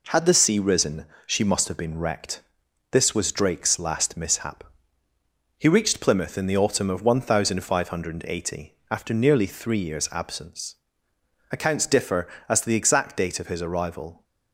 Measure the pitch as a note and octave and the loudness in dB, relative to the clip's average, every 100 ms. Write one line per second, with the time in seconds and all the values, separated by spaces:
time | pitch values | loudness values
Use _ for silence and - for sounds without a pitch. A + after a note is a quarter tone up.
0 | - E3 E3 F3 - G#2 G2 F#2 - D#2 | 0 2 4 4 4 4 4 2 2 -4
1 | - - - - G#2 F2+ - E2 E2 D#2+ | -12 -20 -6 0 2 2 0 -4 -6 -4
2 | E2 D2 - - _ _ _ _ _ C3 | -4 -4 -10 -14 _ _ _ _ _ 2
3 | - - F#2+ - G2 D#2+ - - E2 D#2 | 4 2 -2 0 0 0 -2 0 -2 -2
4 | - - D#2+ - D#2 - - _ _ _ | -4 -4 -4 -2 -4 -12 -20 _ _ _
5 | _ _ _ _ _ _ D#3 G#3 A3 - | _ _ _ _ _ _ 4 4 2 0
6 | - G2+ D#2+ - F#2+ G2 G2+ - G2 F#2 | 2 2 0 -4 0 2 2 0 -2 0
7 | G#2+ B2+ - G#2+ G2 F#2 - F2+ F2 E2+ | 2 0 2 2 2 -2 -2 -2 -2 -6
8 | E2 E2 D#2+ E2+ - D2+ D#2 _ _ G#2+ | -6 -8 -6 -6 -6 -10 -14 _ _ -8
9 | - A2+ C3 C#3 G2 - - A2 E2+ D2+ | -4 2 4 4 0 -4 -4 -2 -2 -4
10 | - E2+ - - E2 - - - _ _ | -4 -6 -8 -10 -14 -12 -14 -14 _ _
11 | _ _ _ _ _ - D#3+ D3+ - C3 | _ _ _ _ _ -2 0 0 4 2
12 | - F#2 E2+ - - A2 - A2+ - C#3 | 4 -2 -2 -14 -2 0 2 2 4 2
13 | - - F#2 - F2+ E2+ E2+ F2 F2 F2 | 0 -2 -2 -2 -6 -6 -2 -2 -4 -6
14 | D#2 - _ _ _ | -12 -14 _ _ _